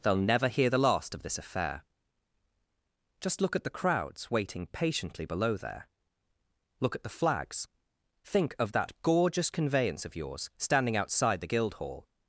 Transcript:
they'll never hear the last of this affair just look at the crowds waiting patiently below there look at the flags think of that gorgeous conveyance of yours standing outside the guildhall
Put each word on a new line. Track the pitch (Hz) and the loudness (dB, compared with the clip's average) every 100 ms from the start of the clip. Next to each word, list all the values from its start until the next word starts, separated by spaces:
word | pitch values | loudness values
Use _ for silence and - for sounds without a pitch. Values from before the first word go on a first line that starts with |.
they'll | 107 | 4
never | 95 98 120 127 | 4 4 4 2
hear | 117 127 | 2 2
the | 127 | 4
last | 135 90 - | 4 2 -2
of | 80 | -10
this | - - | -8 -8
affair | - 95 82 69 _ _ _ _ _ _ _ _ _ _ _ _ _ _ | -6 -4 -4 -6 _ _ _ _ _ _ _ _ _ _ _ _ _ _
just | 190 - | -6 0
look | 190 | 0
at | 143 | 0
the | - - | -4 -2
crowds | 185 143 71 - - | 2 2 -2 -8 -2
waiting | 117 98 87 87 | 0 0 -6 -8
patiently | - 165 - 85 - | -2 0 0 -6 -8
below | 80 87 113 104 | -4 0 0 0
there | 53 50 - _ _ _ _ _ _ _ _ _ | -6 -10 -16 _ _ _ _ _ _ _ _ _
look | 127 | -2
at | - | -2
the | - - | -10 0
flags | 165 107 67 - - _ _ _ _ _ | 0 0 -4 -10 -12 _ _ _ _ _
think | - 202 156 - | -2 0 0 0
of | 107 | 0
that | 110 - - | 0 -2 -2
gorgeous | - 165 175 175 165 | 2 4 4 2 -2
conveyance | - 147 135 117 73 | 0 2 2 2 -2
of | 90 | -8
yours | 82 69 67 - _ | -6 -8 -8 -12 _
standing | - 139 123 | 0 2 2
outside | 110 - - 120 92 | 0 0 0 2 0
the | |
guildhall | 85 117 110 - 69 65 - _ | 0 0 0 -4 -10 -10 -16 _